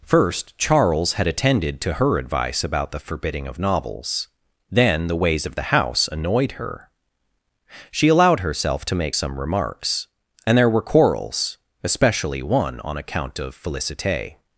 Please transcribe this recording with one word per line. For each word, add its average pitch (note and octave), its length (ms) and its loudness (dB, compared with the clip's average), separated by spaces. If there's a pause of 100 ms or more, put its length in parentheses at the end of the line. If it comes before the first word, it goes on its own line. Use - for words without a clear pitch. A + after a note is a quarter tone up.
First, - 540 0
Charles F2 560 2
had F2 140 0
attended D#2+ 540 0
to F2 120 -2
her B2+ 240 2
advice B1+ 460 -2
about D2 280 -2
the - 80 -8
forbidding D2 480 -6
of C#2 120 -10
novels; D2+ 680 -2 (440)
then F#2+ 360 2
the E2+ 80 0
"ways E2 300 2
of E2 100 -8
the - 180 -6
house" D2 380 0
annoyed F#2+ 420 0
her; - 360 -12 (1000)
she - 180 2
allowed E3 340 6
herself D2+ 440 -2
to - 100 -2
make D#2+ 200 -2
some C#2 260 -4
remarks, D2 680 -4 (400)
and A#2 100 4
there B2 120 6
were A2 120 2
quarrels, D2 800 2 (240)
especially D#2 580 2
one C#2+ 400 -2
on D2 160 -6
account C#2+ 420 -6
of C2+ 160 -8
Félicité. C#2 840 -6 (220)